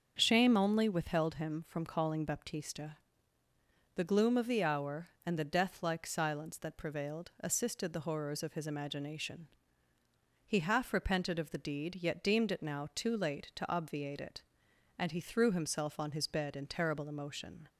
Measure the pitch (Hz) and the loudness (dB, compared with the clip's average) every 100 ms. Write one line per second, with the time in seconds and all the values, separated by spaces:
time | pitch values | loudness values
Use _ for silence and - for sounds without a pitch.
0 | _ - - 220 247 214 202 214 220 175 | _ 0 6 8 8 8 6 4 4 2
1 | - 170 160 139 156 156 165 170 165 - | 2 2 2 0 -4 -4 -4 -6 -2 0
2 | 160 156 151 147 - 156 - - 151 156 | 0 0 -2 -4 -6 -8 -6 -8 -10 -12
3 | _ _ _ _ _ _ _ _ _ - | _ _ _ _ _ _ _ _ _ -4
4 | 170 202 226 247 233 240 165 147 143 147 | 4 6 6 4 4 4 4 2 0 -6
5 | 175 _ - 170 147 180 190 - 170 165 | -10 _ -2 -2 2 2 2 0 -2 -2
6 | - - 156 147 160 - 160 - 160 147 | -4 0 0 0 -8 -8 -10 -6 -6 -4
7 | 143 156 175 - 175 - 240 - 185 165 | -4 -6 -10 -8 -2 0 0 -2 -4 -4
8 | 165 156 147 147 156 160 151 147 143 143 | -2 -2 -2 -4 -4 -4 -4 -4 -4 -6
9 | 143 151 - 165 160 _ _ _ _ _ | -6 -6 -8 -8 -16 _ _ _ _ _
10 | _ _ _ _ _ 208 160 233 247 196 | _ _ _ _ _ 0 4 2 2 -2
11 | - 185 180 170 151 156 151 143 156 180 | 2 0 2 -2 -2 -6 -4 -4 -4 -2
12 | 170 165 202 220 220 190 151 143 147 - | -2 0 2 4 2 0 -4 -4 -6 -4
13 | 233 226 165 143 - - - 175 156 147 | -2 0 0 -2 -10 -8 -2 -2 -2 -6
14 | 143 143 - - _ _ _ _ _ - | -6 -6 -10 -12 _ _ _ _ _ -6
15 | 180 170 - 233 233 180 151 - 151 - | -4 -4 -2 2 4 4 0 -2 -2 -4
16 | 151 147 - 156 147 139 139 - 165 151 | -4 -4 -2 -2 -2 -6 -8 0 0 0
17 | 147 147 143 - 87 165 156 | -4 -6 -6 -8 -12 -14 -18